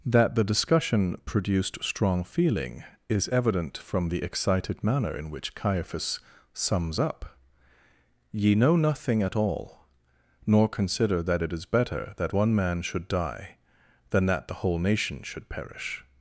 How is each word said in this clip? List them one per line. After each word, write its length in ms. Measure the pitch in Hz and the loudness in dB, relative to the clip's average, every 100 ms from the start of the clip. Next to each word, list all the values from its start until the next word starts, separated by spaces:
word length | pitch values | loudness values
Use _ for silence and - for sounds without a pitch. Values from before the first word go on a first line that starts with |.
That 280 | - 117 113 | 4 4 4
the 80 | 113 | 2
discussion 720 | 101 107 - 160 - 107 92 - | 2 0 4 2 4 2 2 -2
produced 580 | - 107 98 95 - - | -2 -2 2 0 0 -6
strong 400 | - - 101 90 | -8 0 0 0
feeling 600 | 87 - 175 95 64 62 - _ - | -2 0 2 2 -2 -8 -16 _ -2
is 200 | 107 - | -2 2
evident 480 | 127 120 95 78 - | 2 2 0 -4 -8
from 320 | - 92 85 | -4 -2 0
the 140 | 85 | -2
excited 600 | - - - 92 - - | -4 -2 0 0 0 -2
manner 320 | 107 139 95 | 0 0 -2
in 140 | - 78 | -4 -6
which 240 | 73 - | -8 -10
Caiaphas 680 | - 104 95 - 80 - - - - _ | -4 0 0 -2 -6 -6 -8 -12 -20 _
sums 460 | - - 95 82 80 | -8 -2 0 0 -2
up: 400 | 151 - - - _ _ _ _ _ _ _ _ _ | -4 -4 -14 -16 _ _ _ _ _ _ _ _ _
"Ye 240 | 107 101 104 | 0 4 6
know 200 | 127 170 | 4 4
nothing 460 | 151 143 - 110 | 2 0 0 0
at 140 | 95 110 | 2 0
all, 500 | 107 78 - - _ _ _ _ _ _ - | 0 -2 -8 -18 _ _ _ _ _ _ 2
nor 220 | 107 107 | 4 4
consider 540 | - 95 - 110 90 | 2 -2 0 2 2
that 200 | 85 87 | 2 0
it 100 | 82 | 0
is 140 | 82 - | -4 0
better 480 | 113 123 71 50 - | 0 0 -4 -8 -4
that 180 | 82 | -2
one 220 | 98 107 | 2 2
man 300 | 110 92 87 | 2 2 -2
should 240 | 82 90 85 | -4 -6 -2
die 500 | 92 80 53 101 - _ _ _ _ _ | -2 -2 -8 -16 -20 _ _ _ _ _
than 160 | 98 92 | 2 2
that 200 | 87 - | 0 -4
the 80 | |
whole 240 | - 95 85 | -4 -2 0
nation 440 | 92 107 - 67 | 2 0 -2 -8
should 260 | - - - | -12 -14 -10
perish." 540 | - 62 - - - - _ | -10 -10 -12 -12 -12 -16 _